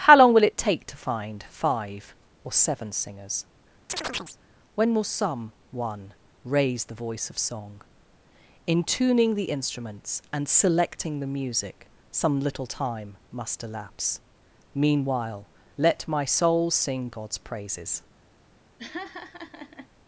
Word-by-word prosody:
How 300 -1 +14
long 250 -3 +11
will 225 -1 +8
it 210 - +4
take 205 -8 0
to 140 - -12
find 105 -5 -6
five 100 -3 -3 0.3
or - - -9
seven 105 -3 +3
singers? 100 0 -4 1.3
When 225 +2 +3
will 215 -1 +2
some 140 - -3 0.2
one 105 -5 -7 0.3
raise 130 -3 +1
the 115 0 -14
voice 115 -2 -5
of - - -8
song? 105 -3 -4 0.9
In 170 +1 +3
tuning 235 +1 +3
the 205 -2 -3
instruments 120 -7 -4
and 145 -1 -3
selecting 170 -4 +4
the 140 - -5
music 135 -4 -4 0.2
some 145 -4 +1
little 135 -2 -4
time 110 -6 -6
must 120 -1 -5
elapse; 110 -3 -4 0.6
meanwhile 135 -8 0 0.3
let 165 +3 +2
my 150 -2 -1
soul 170 +3 +3
sing 130 -6 0
God's 110 -1 -7
praises. 100 -5 -5
130 Hz, 120 wpm, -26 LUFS, 110-165 Hz, 1.3 s, How